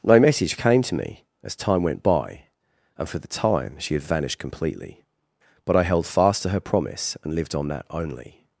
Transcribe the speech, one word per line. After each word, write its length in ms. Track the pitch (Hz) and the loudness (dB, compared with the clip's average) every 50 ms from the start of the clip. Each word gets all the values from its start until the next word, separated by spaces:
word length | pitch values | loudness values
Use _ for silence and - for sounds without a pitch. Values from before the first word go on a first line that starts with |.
| - | 8
No 160 | 101 113 113 | 8 8 8
message 380 | 131 151 143 - 95 80 - | 8 6 4 0 -4 -4 -4
came 240 | - - 117 120 127 120 | 0 2 4 4 4 2
to 120 | - - | 0 -4
me, 300 | 76 - - - - _ _ _ _ _ | -4 -4 -6 -12 -16 _ _ _ _ _
as 120 | - - | -14 -14
time 280 | - - 107 95 90 87 | -6 0 0 0 2 2
went 180 | 82 - 50 | -2 -4 0
by, 440 | - 101 87 73 57 50 50 - _ _ _ _ _ _ _ _ _ _ _ | 2 2 2 2 0 -6 -12 -18 _ _ _ _ _ _ _ _ _ _ _
and 100 | - - | -10 -10
for 120 | - - 78 | -8 -8 -10
the 80 | - | -10
time 480 | - - - - 110 104 71 62 50 - | -8 -6 -2 0 2 2 0 -2 -6 -10
she 160 | - - - 76 | -12 -6 -4 -4
had 80 | 73 | -4
vanished 380 | 69 - 82 78 73 65 - _ | -2 -2 -2 -2 -2 -4 -6 _
completely, 640 | - 67 - - 82 80 - 50 - - - _ _ _ _ _ _ _ _ _ _ _ _ _ _ | -8 -12 -6 -4 -6 -6 -4 -8 -14 -16 -18 _ _ _ _ _ _ _ _ _ _ _ _ _ _
but 120 | - 90 | 2 2
I 80 | 90 90 | 4 4
held 240 | 87 92 85 82 | 4 2 0 0
fast 340 | - - 90 92 98 101 - | 0 2 4 4 4 4 0
to 80 | - 90 | -2 -2
her 100 | 98 98 | -2 -4
promise 560 | - - - 98 71 50 - - - - - - _ | -2 0 0 0 0 -2 -8 -8 -8 -8 -10 -8 _
and 120 | 76 78 | -4 -4
lived 180 | 82 80 - - | -4 -4 -4 -4
on 140 | 73 73 | -4 -4
that 180 | 73 73 64 - _ | -4 -6 -8 -8 _
only. 500 | - 82 85 76 64 62 57 - - _ _ _ _ _ | -8 -6 -6 -6 -8 -12 -14 -18 -20 _ _ _ _ _